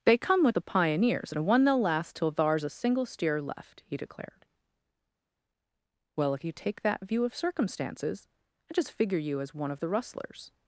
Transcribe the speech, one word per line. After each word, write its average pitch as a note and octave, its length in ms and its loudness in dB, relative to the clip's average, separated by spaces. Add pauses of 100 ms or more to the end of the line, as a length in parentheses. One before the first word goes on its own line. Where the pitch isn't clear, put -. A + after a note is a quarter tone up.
"They A#3 120 8
come F#4 260 4
with A#3+ 120 4
the - 80 0
pioneers, F3 720 0
and D#3 140 -2
one' B3 200 6
they'll C4+ 140 4
last E3+ 360 0
till D#3+ 160 0
thar's D#3 320 2
a D3 60 -4
single B3 360 0
steer D3+ 360 -2
left," - 440 -12
he C#3+ 120 -6
declared. - 480 -12 (1700)
"Well, C#3+ 180 0
if C#3 100 -8
you E3 80 -4
take - 300 -6
that - 180 0
view A3+ 240 0
of A#3+ 100 -4
circumstances F#3+ 920 -4 (420)
I - 60 -16
just - 160 0
figure F#3+ 280 0
you C#3+ 220 -2
as C#3 140 -8
one D3 160 -4
of C#3+ 80 -6
the E3 100 -4
rustlers." - 600 -6 (160)